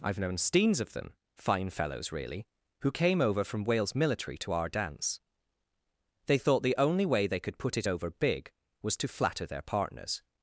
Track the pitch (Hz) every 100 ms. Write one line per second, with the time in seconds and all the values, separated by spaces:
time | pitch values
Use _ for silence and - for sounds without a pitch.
0 | 104 101 92 90 - 180 220 165 107 -
1 | - - _ - - 95 92 - 76 62
2 | - 78 62 85 - _ _ _ 139 -
3 | 175 185 120 101 98 110 104 113 101 131
4 | 156 117 - 69 - 85 82 104 92 71
5 | - - _ _ _ _ _ _ _ _
6 | _ _ - 139 - 131 127 127 143 180
7 | 196 113 101 92 - - 131 - 101 90
8 | 87 - 143 71 - _ _ _ 107 -
9 | 139 - 98 - 85 71 - 104 92 -
10 | - - _ _